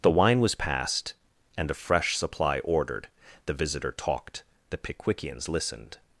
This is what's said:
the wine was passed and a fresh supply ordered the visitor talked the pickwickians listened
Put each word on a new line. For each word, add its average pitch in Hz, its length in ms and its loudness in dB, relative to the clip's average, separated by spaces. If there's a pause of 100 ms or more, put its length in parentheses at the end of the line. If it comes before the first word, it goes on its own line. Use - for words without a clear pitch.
the 90 100 8
wine 101 280 6
was 113 160 4
passed - 580 -4 (420)
and 78 140 -2
a 76 60 -2
fresh - 420 0
supply 76 420 0
ordered 69 480 -2 (380)
the - 80 -2
visitor 71 380 -2
talked - 520 -6 (280)
the - 60 -6
pickwickians - 720 -6
listened 58 520 -6 (200)